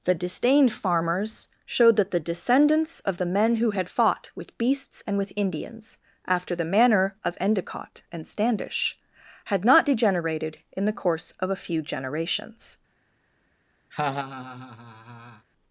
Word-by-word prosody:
The 180 - +3
disdained 245 - +3
farmers 180 +4 0
showed 230 -2 +5
that 200 -2 +2
the 175 - 0
descendants 290 - +2
of 195 -3 -3
the 180 - -1
men 210 +6 +2
who 225 0 +1
had 185 -3 -3
fought - - 0
with - - -12
beasts 270 +4 0
and 200 -1 -1
with 200 0 -3
Indians 210 +2 -4 0.3
after 180 -1 -1
the 170 -1 -3
manner 200 -2 +4
of 175 - -2
Endicott 195 0 -3
and 165 -2 -9
Standish 220 +1 -1 0.5
had 200 -2 -2
not 270 +6 +7
degenerated 170 - 0
in 195 - -3
the 215 - +1
course 175 -7 -1
of 185 - -2
a 195 - -3
few 165 -2 -3
generations. 155 - -3
195 Hz, 135 wpm, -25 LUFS, 175-230 Hz, 0.5 s, not